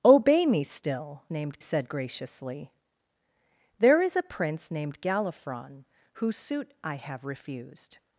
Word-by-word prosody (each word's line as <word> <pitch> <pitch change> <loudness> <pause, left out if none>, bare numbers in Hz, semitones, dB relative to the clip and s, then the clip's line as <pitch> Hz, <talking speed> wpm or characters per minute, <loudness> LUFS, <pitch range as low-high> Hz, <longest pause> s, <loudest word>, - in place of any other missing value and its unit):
"Obey 280 +7 +9
me 230 - +4
still," 145 0 -6
named 150 -2 -6
said 150 -3 -3
graciously. 130 0 -7 1.1
"There 290 +9 +9
is 370 0 0
a 365 - +3
prince 160 - -4
named 150 -2 -6
Galifron, 145 - -4 0.3
whose 225 -2 -2
suit 285 -1 -5
I 155 -3 -4
have 135 -1 -11
refused. 135 -2 -11
150 Hz, 125 wpm, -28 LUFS, 140-225 Hz, 1.1 s, Obey